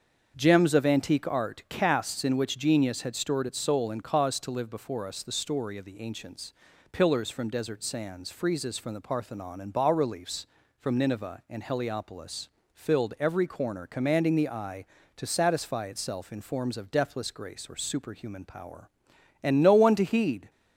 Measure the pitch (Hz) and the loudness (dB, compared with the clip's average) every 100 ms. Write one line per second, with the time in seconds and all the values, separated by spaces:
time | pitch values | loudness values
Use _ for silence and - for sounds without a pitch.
0 | _ _ _ 131 151 170 170 147 139 143 | _ _ _ 2 6 8 8 6 6 2
1 | - 143 - 135 107 - _ - 185 135 | 4 0 2 -2 -4 -8 _ -2 2 2
2 | - - 135 131 135 123 147 156 131 120 | -2 -4 0 0 0 0 4 4 4 0
3 | 131 113 - 139 127 - - 143 113 110 | -8 -6 -2 -2 -2 -2 0 2 0 -6
4 | - 156 139 - - 123 113 113 - 127 | 0 2 2 -2 -4 -6 -6 -10 -8 -6
5 | 98 - - - - 147 110 101 98 98 | -6 -10 -8 -6 -4 -4 -4 -8 -12 -10
6 | 113 107 - - - _ - _ _ - | -8 -8 -12 -16 -16 _ -20 _ _ 2
7 | 180 131 110 - 117 120 113 104 - 123 | 4 4 0 -4 -4 -4 -6 -8 -8 -6
8 | 104 90 90 - 175 160 131 - 120 107 | -8 -10 -14 -2 -2 0 -4 -6 -8 -10
9 | - 127 110 104 90 90 98 120 135 165 | -4 -6 -4 -10 -10 -10 -6 2 2 4
10 | 131 90 90 - - _ _ _ 139 123 | 0 -2 -10 -12 -12 _ _ _ -2 2
11 | 135 117 98 90 _ 113 - 127 120 107 | 2 0 -4 -10 _ -12 -6 -4 -2 -4
12 | - 92 82 - - _ _ _ - 151 | -8 -14 -12 -14 -14 _ _ _ 2 2
13 | 113 - 147 175 180 - 127 95 87 135 | 2 0 0 0 -2 -2 -4 -4 -8 -2
14 | 135 160 165 160 147 117 101 95 - _ | 2 4 4 2 0 -4 -8 -10 -16 _
15 | _ - - - 170 165 - 120 101 104 | _ -12 -4 2 2 2 -2 -6 -6 -8
16 | - 95 - 107 - 135 127 117 98 147 | -8 -8 -10 -14 -6 -4 -4 -6 -2 0
17 | 139 131 113 - 98 - - - - 143 | 0 -4 -8 -10 -14 -14 -14 -10 -4 -4
18 | 120 104 113 98 90 98 87 82 - _ | -6 -12 -10 -10 -12 -14 -14 -16 -20 _
19 | _ _ _ _ 143 135 170 208 226 202 | _ _ _ _ 2 8 8 10 8 6
20 | 190 226 202 104 - _ _ | 4 2 2 -2 -10 _ _